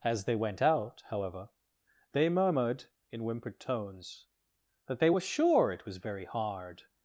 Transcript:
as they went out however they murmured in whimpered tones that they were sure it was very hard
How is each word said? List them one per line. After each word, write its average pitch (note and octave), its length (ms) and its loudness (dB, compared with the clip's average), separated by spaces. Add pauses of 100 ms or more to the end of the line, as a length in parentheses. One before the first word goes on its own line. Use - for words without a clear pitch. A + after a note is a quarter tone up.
as A#2 220 0
they A#2+ 100 2
went G#2+ 280 0
out C3+ 460 2
however F#2+ 400 -6 (640)
they D3+ 140 4
murmured E3 580 2 (260)
in A2+ 120 -6
whimpered A2+ 360 -6
tones G2 680 -8 (600)
that B2+ 140 -4
they E3 100 6
were F3 140 4
sure C#4+ 500 4
it F2+ 140 -8
was F#2+ 100 -8
very G2 300 -8
hard F#2+ 560 -6 (220)